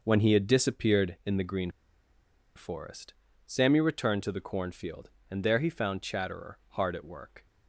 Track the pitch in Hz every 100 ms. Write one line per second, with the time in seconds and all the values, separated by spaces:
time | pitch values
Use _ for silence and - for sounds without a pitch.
0 | - 110 110 107 98 127 - - 113 101
1 | 92 - - 98 90 95 90 - _ _
2 | _ _ _ _ _ - - 80 - -
3 | - _ _ _ - - 131 151 156 -
4 | 113 101 101 95 - 98 90 - 87 71
5 | - _ _ 98 101 117 160 - 104 95
6 | - 101 92 87 - - _ - 92 85
7 | 80 78 - - _ _